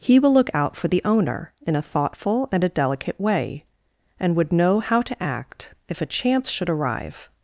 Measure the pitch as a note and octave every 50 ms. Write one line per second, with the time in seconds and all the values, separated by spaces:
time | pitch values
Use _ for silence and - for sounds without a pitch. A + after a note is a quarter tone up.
0 | - - B3 C4 C4+ C#4 C4+ C4+ B3 - - D3+ C#3+ - - - - E3 - -
1 | - G#3 A3 A3+ F3+ B2 A#2 G#2+ - - _ _ - F3 D#3 C#3+ D3 - - D3+
2 | C#3+ - - - - G3+ A3 B3 C4+ - - F3+ F3+ F3+ - D#3+ C#3 C3 C#3 C3+
3 | - - - - G3 G#3+ G#3 D#3+ A2+ G#2+ - D3 _ _ _ _ _ _ _ _
4 | _ _ _ _ F#3+ F3 E3+ E3+ E3 D#3 F3 E3+ F3 F3+ G3 A3 A3 - A#3 A#3
5 | A#3+ - B3+ _ F3+ D3 B2+ A#2 C3 _ - - - - - _ _ _ E3+ -
6 | E3 - - - - B3 C4 C4 C4 - - - F3+ F3 E3 D3+ D3 B2+ A2+ -
7 | - D2+ - - - _ _ _